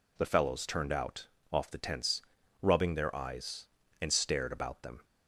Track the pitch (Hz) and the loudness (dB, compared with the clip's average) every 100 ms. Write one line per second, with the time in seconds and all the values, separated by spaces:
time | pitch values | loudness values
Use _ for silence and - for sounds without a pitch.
0 | _ - 82 85 71 65 - 85 71 73 | _ -4 2 4 4 -2 -4 -2 0 -2
1 | 60 - - _ _ 80 - 78 - 69 | -4 -8 -18 _ _ -2 -2 -8 -6 -4
2 | - - - _ _ _ 98 85 87 76 | -2 -2 -6 _ _ _ 4 6 4 2
3 | 76 71 65 64 - - - _ _ _ | 0 -2 -6 -6 -8 -10 -14 _ _ _
4 | 80 - - 73 64 - 65 - 60 64 | 0 0 2 0 0 -4 -6 -6 -12 -12
5 | _ _ | _ _